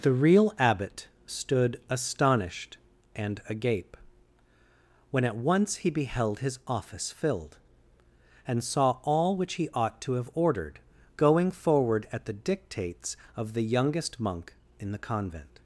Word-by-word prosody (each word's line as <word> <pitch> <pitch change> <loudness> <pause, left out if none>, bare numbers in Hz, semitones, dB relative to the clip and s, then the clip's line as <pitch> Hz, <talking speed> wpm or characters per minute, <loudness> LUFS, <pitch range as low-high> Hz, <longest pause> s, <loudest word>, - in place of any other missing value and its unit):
The 140 - +5
real 175 +11 +7
Abbot 105 -6 +1 0.2
stood 125 0 0
astonished 125 -6 0 0.4
and 105 -1 -4
agape, 110 -3 -2 1.2
when 130 -1 +2
at 120 -3 0
once 185 - +2
he 180 - 0
beheld 120 -8 -2
his 135 -1 -3
office 120 -5 -5
filled, 80 -1 -4 0.9
and 120 -2 -1
saw 125 +1 +3
all 165 +6 +3
which 185 -1 -2
he 165 -4 -2
ought 110 -2 -1
to 130 - -2
have 125 +2 -4
ordered, 160 - 0 0.4
going 160 +5 +6
forward 135 - +2
at 115 - -7
the 110 - -6
dictates 105 - -5 0.2
of 110 -2 -6
the 115 - -1
youngest 130 +8 0
monk 90 - -5 0.2
in 100 - -7
the 105 - -5
convent. 95 -8 -7
125 Hz, 140 wpm, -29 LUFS, 110-150 Hz, 1.2 s, real